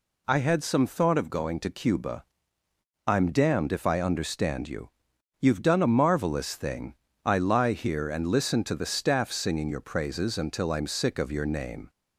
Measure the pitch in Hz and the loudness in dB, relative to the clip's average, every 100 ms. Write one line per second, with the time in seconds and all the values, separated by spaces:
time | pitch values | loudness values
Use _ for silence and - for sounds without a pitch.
0 | _ _ - 139 131 165 - 151 127 - | _ _ 0 2 2 0 2 2 2 2
1 | 170 156 80 82 80 82 92 - 123 82 | 2 2 0 -2 -2 -2 -4 -2 0 0
2 | 64 60 - _ _ _ _ _ _ _ | -2 -8 -12 _ _ _ _ _ _ _
3 | - 101 90 107 151 127 73 92 92 85 | 0 2 2 4 2 2 0 0 0 0
4 | 92 82 78 - 85 67 71 55 - _ | 0 0 -2 -2 -2 -2 -6 -10 -12 _
5 | _ _ _ _ 131 110 160 180 151 117 | _ _ _ _ 2 4 2 2 4 4
6 | 156 175 87 73 65 - 76 62 62 - | 4 2 0 -2 -4 -6 -6 -6 -10 -14
7 | _ _ - 98 92 113 120 104 107 78 | _ _ 0 2 4 2 2 0 -2 -2
8 | 76 78 82 120 - 123 101 78 87 - | -4 -2 0 0 2 -2 -2 -4 -4 -2
9 | - 135 110 - 101 80 76 71 - 87 | 0 0 0 -4 -2 -2 -2 -4 -4 -4
10 | 73 73 104 - 80 - 85 78 76 - | -2 -2 -4 -2 -4 -2 -2 -2 -2 -2
11 | 131 - 67 73 73 76 64 55 50 _ | -2 -2 -4 -2 -2 -4 -6 -10 -16 _
12 | _ | _